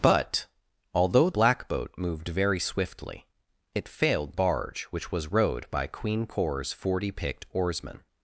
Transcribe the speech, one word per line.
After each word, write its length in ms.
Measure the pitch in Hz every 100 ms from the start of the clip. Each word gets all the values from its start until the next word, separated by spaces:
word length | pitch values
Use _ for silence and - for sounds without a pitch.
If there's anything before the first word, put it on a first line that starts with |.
But, 460 | 165 87 - - - _ _ _ _
although 340 | 90 90 123 175
black 400 | 104 113 127 -
boat 240 | 69 60 -
moved 300 | 90 80 82
very 300 | 82 98 92
swiftly, 680 | - - 90 - - - _ _ _ _ _
it 160 | 104 -
failed 460 | - 156 95 -
barge 540 | - 92 67 - -
which 260 | - 85 -
was 220 | 87 78
rowed 360 | 104 98 62 -
by 180 | 71 71
Queen 380 | - 107 110 113
Cor's 440 | - 82 69 -
forty 400 | - 98 92 101
picked 340 | - 71 - -
oarsmen. 520 | 95 87 82 - - _ _